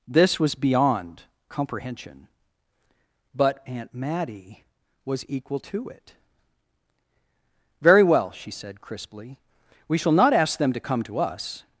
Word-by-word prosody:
This 175 +9 +4
was 150 -3 +1
beyond 130 -10 0 0.3
comprehension. 125 - -9 1.1
But 135 0 +1
Aunt 125 -3 -11
Mattie 125 - -8 0.4
was 135 -1 -5
equal 140 0 -6
to 205 - -9
it. - - -22 1.7
"Very 205 +2 +9
well," 170 -4 +3
she - - -14
said 100 -1 -13
crisply. 110 +4 -14 0.5
"We 160 - 0
shall 165 0 0
not 255 - +6
ask 155 0 +2
them 140 -4 +1
to 120 - -7
come 125 -1 -3
to - - -8
us. - - -5
135 Hz, 125 wpm, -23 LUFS, 120-155 Hz, 1.7 s, Very